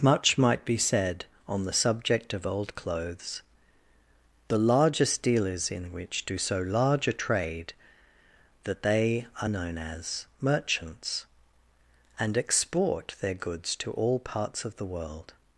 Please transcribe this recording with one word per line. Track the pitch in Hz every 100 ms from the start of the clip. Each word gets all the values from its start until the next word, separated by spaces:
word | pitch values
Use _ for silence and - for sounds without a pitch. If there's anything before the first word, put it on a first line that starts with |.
Much | 135 147 - -
might | 127 120
be | - 113
said | - 110 92 87 - _ -
on | 98
the | 95
subject | - 120 113 - 117 -
of | 101
old | 92 98 101
clothes, | - 95 85 85 87 - - _ _ _ _ _ _ _ _ _ _ _
the | 110
largest | 110 127 156 - 139 -
dealers | 123 117 95 92 -
in | 92 90
which | 87 90 -
do | - 92
so' | - 95
large | 92 110 135 143 131
a |
trade | - - 107 82 82 85 - - - _ _ _ _ _ _
that | - 92
they | 104 110 113 117 120 -
are | 110
known | 101 85 82
as" | 80 80 - - - _
merchants," | 135 151 - - 80 - - - - _ _ _ _ _ _ _ _ -
and | 110 110
export | - - - 170 190 82 - -
their | 98
goods | 95 - 85 -
to | - 110
all | - 110 127
parts | - 107 107 -
of | 113 -
the |
world. | 95 87 80 78 - - _